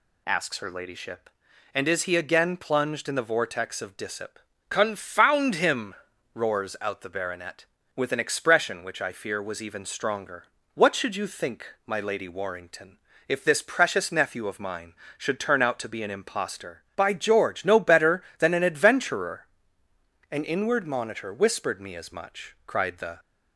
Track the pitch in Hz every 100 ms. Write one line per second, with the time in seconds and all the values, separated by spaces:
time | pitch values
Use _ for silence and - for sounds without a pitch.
0 | _ _ - 95 - - 98 90 90 87
1 | - 90 _ _ _ _ _ 139 143 170
2 | - 170 143 160 170 180 - 147 151 151
3 | - 139 113 113 117 - 113 - 104 -
4 | 101 - 92 _ _ _ _ 180 220 202
5 | - - 247 294 277 170 175 131 104 -
6 | _ _ _ 117 113 104 95 - 107 98
7 | 92 92 90 90 90 - - _ _ -
8 | 127 117 113 - 160 160 - 92 90 -
9 | 95 92 110 104 101 104 107 101 95 -
10 | 113 104 90 87 _ _ _ - 254 -
11 | 262 196 208 - 143 110 - - - 107
12 | 101 98 92 87 98 90 87 - 95 101
13 | _ _ - 135 160 143 - - - 196
14 | - 160 143 123 104 - 98 87 85 _
15 | - - - 131 - 139 120 - 117 113
16 | 104 98 95 104 92 - 90 85 _ -
17 | 196 202 - 220 135 92 170 220 170 160
18 | 160 180 - _ 160 175 180 147 208 262
19 | - 110 87 87 _ _ _ _ _ _
20 | _ _ _ 147 151 170 214 240 165 135
21 | 113 104 98 107 220 - 139 95 98 85
22 | - 90 85 - - _ - 107 92 87
23 | 85 85 _ _ _